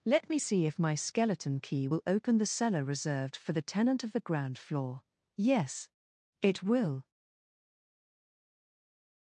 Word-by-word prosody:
Let 305 +7 +3
me 305 - +2
see 200 - +2
if 155 +1 -3
my 160 -3 +2
skeleton 160 -5 0
key 135 -1 -3
will 160 +3 0
open 215 +6 +3
the 215 - +3
cellar 195 - +1
reserved 140 -1 -3
for 175 - -5
the 165 -1 0
tenant 235 - +1
of 230 - -5
the 240 - -1
ground 140 - -3
floor. 130 -3 -5 0.3
Yes; 210 - +1 0.5
it 190 -2 +2
will. 190 - +1
175 Hz, 140 wpm, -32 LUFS, 140-225 Hz, 0.5 s, Let